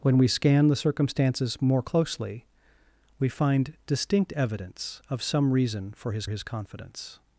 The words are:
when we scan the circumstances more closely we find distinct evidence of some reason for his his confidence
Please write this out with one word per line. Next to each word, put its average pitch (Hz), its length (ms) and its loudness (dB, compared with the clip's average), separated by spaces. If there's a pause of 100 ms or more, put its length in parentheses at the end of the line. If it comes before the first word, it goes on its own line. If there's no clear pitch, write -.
when 131 160 4
we 127 100 6
scan 143 420 4
the 143 60 4
circumstances 135 840 0
more 131 220 2
closely 117 640 -4 (760)
we 135 80 0
find 139 460 0 (120)
distinct 190 460 0
evidence 107 800 -6
of 127 120 -4
some 143 300 0
reason 110 440 0
for 117 180 -8
his 107 160 -6
his 104 120 -6
confidence - 800 -12 (200)